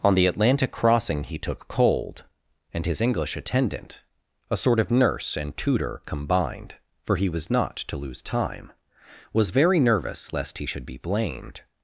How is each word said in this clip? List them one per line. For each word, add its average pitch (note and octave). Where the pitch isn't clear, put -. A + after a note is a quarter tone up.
On G2+
the F#2
Atlantic A2
crossing A2+
he D2
took -
cold, C#2+
and E2
his E2
English F#2+
attendant, F#2
a A2+
sort A#2
of F#2+
nurse A2+
and D2
tutor D#2
combined D2
(for F2
he F#2+
was E2
not A#2+
to -
lose C#2
time) G#1
was G#2
very E3
nervous G#2+
lest C#2+
he D2
should C2+
be B1+
blamed. D2+